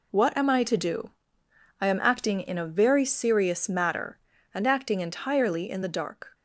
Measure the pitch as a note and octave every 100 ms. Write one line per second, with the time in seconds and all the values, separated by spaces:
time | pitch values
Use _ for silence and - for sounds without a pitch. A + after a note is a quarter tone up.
0 | _ G3 B3+ C#4+ C#4 B3+ A#3+ G3 E3+ -
1 | - _ _ _ _ _ _ _ G3 F#3+
2 | - B3 A3 G3 - F3 E3 D#3+ A3+ C#4+
3 | C4 - A#3 G#3+ F#3 F3 - F3+ F3 -
4 | - - _ _ _ F#3+ A#3 C4+ C4 G3
5 | E3+ - C4 C#4+ A#3 E3 F#3 F#3+ F#3 E3
6 | D3+ - - _